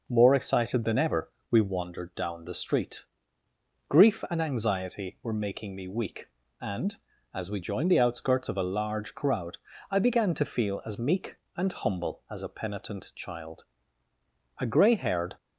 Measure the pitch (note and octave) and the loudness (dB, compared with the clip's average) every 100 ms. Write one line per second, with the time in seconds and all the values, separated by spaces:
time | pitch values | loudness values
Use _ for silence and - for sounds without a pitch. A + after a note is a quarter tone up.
0 | _ A#2+ B2 C3+ - B2 A#2 B2 A2+ A2+ | _ 6 8 6 2 2 2 0 2 0
1 | D#3 E2+ - _ _ A2+ G2+ F#2 F2+ E2+ | 2 0 -4 _ _ 2 4 -2 -4 -8
2 | F2+ - F2 E2+ E2 F2+ - C3+ B2+ - | -10 -6 -6 -6 -8 -8 -2 -2 -2 -10
3 | _ _ _ _ _ _ _ _ _ - | _ _ _ _ _ _ _ _ _ 8
4 | A3 - - E3 D#3+ B2+ G#2+ F#2 F#2 - | 8 6 -4 -2 -2 0 0 0 -4 -6
5 | F#2+ _ A#2+ G#2+ G#2 - G#2 F#2+ F#2 G#2+ | -8 _ -4 -2 -2 -4 -8 -8 -6 -4
6 | G2+ - - _ _ _ A#2 A#2 F#3 - | -4 -6 -18 _ _ _ -4 -2 -2 -6
7 | _ _ _ - F2+ G2+ F2+ G#2 F3 E3 | _ _ _ -8 -4 -4 -2 -2 2 4
8 | B2 A#2+ - B2+ - F#2+ F#2 G2+ G#2+ G#2+ | 4 2 0 0 0 -2 -2 -2 -2 -4
9 | G#2+ - C#3+ G#2+ F2 - - - - G3 | -6 -4 -2 -2 -4 -12 -20 -20 -4 0
10 | A#3 A#3 G3+ E3 C#3+ - G#2 G2 A#2 G2+ | 2 2 0 0 -2 0 0 -2 -6 -4
11 | B2 F#3 - - _ - F#3 - G#3 F#3+ | 0 -2 -4 -18 _ -4 -4 -2 -2 -2
12 | E2+ - _ G2+ F#2+ - G#2+ G2+ - G2+ | -4 -6 _ -8 -8 -6 -6 -6 -8 -10
13 | - - - E2+ D#2+ E2 _ _ _ _ | -10 -14 -10 -10 -10 -14 _ _ _ _
14 | _ _ _ _ _ - B2 C3+ G#3 A3 | _ _ _ _ _ -6 -2 2 4 2
15 | A#2+ F2+ F2 - _ | 0 -2 -2 -8 _